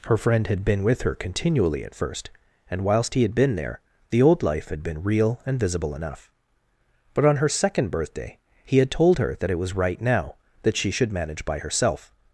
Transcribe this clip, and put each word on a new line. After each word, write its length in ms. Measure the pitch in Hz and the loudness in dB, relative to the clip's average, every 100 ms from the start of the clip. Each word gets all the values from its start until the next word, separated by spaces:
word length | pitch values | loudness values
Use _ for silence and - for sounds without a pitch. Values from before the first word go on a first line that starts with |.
Her 120 | - 110 | 0 0
friend 300 | 120 113 107 | 2 0 0
had 180 | 98 | -2
been 180 | 107 98 | 0 0
with 200 | 101 123 | 0 0
her 100 | 90 | -2
continually 720 | - 95 - 170 151 85 71 | -4 -8 -4 0 2 2 0
at 120 | 52 | -8
first, 360 | - 67 - - - _ _ _ | -6 -6 -6 -14 -20 _ _ _
and, 140 | 90 | -4
whilst 300 | 98 110 120 | 0 0 0
he 80 | 135 | 0
had 140 | 110 | 0
been 200 | 117 135 | 2 0
there, 260 | 95 65 58 _ _ _ | 0 -6 -10 _ _ _
the 120 | 117 | 4
old 200 | 139 175 | 6 4
life 280 | 85 76 - | 0 -2 -6
had 120 | 78 | -8
been 220 | 82 78 | -8 -4
real 380 | 98 107 110 120 | 0 2 2 0
and 140 | - 131 | -4 -2
visible 340 | 98 87 78 | -2 -2 -4
enough; 380 | 71 80 - _ _ _ _ _ _ _ _ _ | -6 -10 -10 _ _ _ _ _ _ _ _ _
but 100 | - | 2
on 140 | 147 143 | 2 4
her 120 | 151 | 0
second 400 | - 196 - 110 | 0 0 0 -2
birthday 500 | 82 76 - 58 - _ _ | -2 -4 -8 -12 -14 _ _
he 140 | - 131 | 2 2
had 140 | 135 | 2
told 280 | - 165 180 | 4 4 4
her 160 | 69 - | 0 -2
that 160 | 90 | -2
it 80 | 85 | -2
was 160 | 90 95 | -2 0
right 240 | 92 90 | -2 0
now 360 | 117 117 - - _ _ | 0 0 -2 -14 _ _
that 160 | 113 - | -2 0
she 140 | 101 | -4
should 200 | - 117 | 0 -2
manage 320 | 92 78 76 | -2 -6 -6
by 160 | - 73 | -6 -6
herself. 540 | 73 - 117 67 - _ _ | -4 0 0 -2 -12 _ _